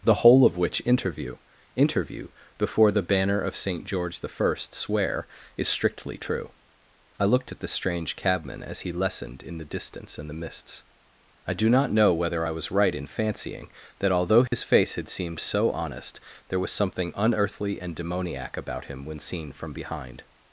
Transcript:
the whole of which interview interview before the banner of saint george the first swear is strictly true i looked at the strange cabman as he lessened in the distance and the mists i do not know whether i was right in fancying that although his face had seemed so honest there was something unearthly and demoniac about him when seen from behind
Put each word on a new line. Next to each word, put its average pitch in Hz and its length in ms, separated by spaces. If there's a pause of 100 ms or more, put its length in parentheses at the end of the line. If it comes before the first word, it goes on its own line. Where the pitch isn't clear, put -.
the 107 120
whole 127 300
of 107 120
which 87 260
interview 78 540 (380)
interview 85 540 (280)
before 104 340
the 98 120
banner 98 360
of - 160
saint 92 300
george 87 360
the - 60
first - 460
swear - 540 (300)
is - 120
strictly - 480
true - 340 (680)
i 101 60
looked 123 260
at - 80
the - 80
strange 87 480
cabman 78 480
as 78 180
he 92 100
lessened 82 520
in 82 160
the 78 60
distance - 520
and 78 100
the 80 120
mists - 440 (600)
i 95 80
do 104 160
not 123 220
know 104 240
whether 82 320
i 82 80
was 80 180
right 98 240
in 73 140
fancying - 640 (260)
that 95 140
although 92 320
his - 180
face - 320
had 82 140
seemed 85 320
so 107 320
honest - 480 (260)
there 92 140
was 90 100
something 92 460
unearthly 101 640
and 87 160
demoniac 85 600
about 67 280
him 69 200
when 78 140
seen 80 320
from 76 220
behind 69 500 (300)